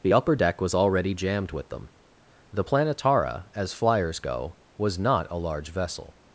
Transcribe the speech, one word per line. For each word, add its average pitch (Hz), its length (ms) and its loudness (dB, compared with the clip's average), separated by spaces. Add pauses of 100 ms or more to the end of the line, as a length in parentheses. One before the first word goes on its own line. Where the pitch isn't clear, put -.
The 95 100 4
upper 139 220 4
deck 90 260 2
was 90 140 0
already 95 400 2
jammed 95 380 -2
with 71 180 -8
them. 60 200 -12 (600)
The 101 120 0
Planetara, 135 920 2
as 98 200 -4
flyers 107 460 2
go, 65 360 -6 (220)
was 101 200 0
not 101 320 2
a 87 80 -6
large 78 320 -4
vessel. 90 460 -8 (180)